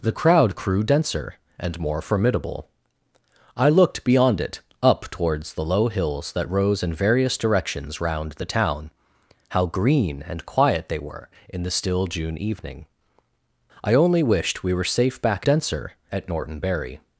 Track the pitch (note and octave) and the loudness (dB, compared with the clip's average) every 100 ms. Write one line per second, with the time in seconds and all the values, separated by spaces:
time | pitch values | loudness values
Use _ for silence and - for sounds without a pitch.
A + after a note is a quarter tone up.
0 | A2 - D#3+ F3 A2+ - - F#2+ A2 C#3+ | -2 0 4 6 4 2 0 0 2 2
1 | D#3+ D#2 A1+ - _ - F2 E2+ D#2 D2+ | 0 -6 -8 -14 _ -8 -8 -4 -4 -4
2 | - G2+ A2+ G#2 D#2 C2+ - _ _ _ | 0 2 2 0 -4 -10 -14 _ _ _
3 | _ _ _ _ _ - C3+ E3 F#3 - | _ _ _ _ _ 2 4 6 4 2
4 | - B2+ C3 F#2 D2+ - _ _ C3 G2+ | 2 6 6 2 -4 -8 _ _ 2 2
5 | - - E2+ D2+ D2+ - D#2+ F#2+ A2+ G2 | -2 -2 -2 -2 -6 -6 0 0 0 0
6 | D#2+ C#2+ - F2+ E2 F#2+ G2 G2+ F2 D#2+ | -2 -4 -6 -6 -2 0 0 0 -2 0
7 | G2+ B2 C3 - A2+ G2+ - - C#2 - | 2 2 0 -2 0 0 0 -8 -10 -6
8 | E2 D#2 D#2 - - A2+ F#2+ D2 D#2 _ | -4 -4 -6 -8 -4 0 0 -2 -10 _
9 | _ _ _ _ _ F#2 F2+ F#2+ A2 D3+ | _ _ _ _ _ 0 0 0 2 2
10 | F#2 C#2 D#2 E2+ - - C#3 E2+ - D#2 | 0 -4 -8 -10 -4 2 2 2 -4 -8
11 | D2 - - _ - F#2 F2+ - F#2+ F#2 | -8 -14 -18 _ -12 -8 -4 -4 -2 -2
12 | F#2 F2 D#2+ D#2+ G#2 G#2+ D2 C2+ C#2+ _ | -2 -4 -6 -4 -6 -6 -10 -14 -18 _
13 | _ _ _ _ _ _ _ _ G2+ B2 | _ _ _ _ _ _ _ _ 2 4
14 | F3 F3 C3+ F#2+ - - F#2 F2+ F2+ - | 6 4 4 2 2 -4 -2 0 0 2
15 | B2+ - A2+ G2+ - D#3 - B1+ A#1 _ | 0 0 -2 0 2 0 0 -6 -8 _
16 | _ G2 - E2 C#2 D#2 F#2 E2+ C2 B1+ | _ -8 -4 -6 -4 -4 -2 -2 -4 -10
17 | _ | _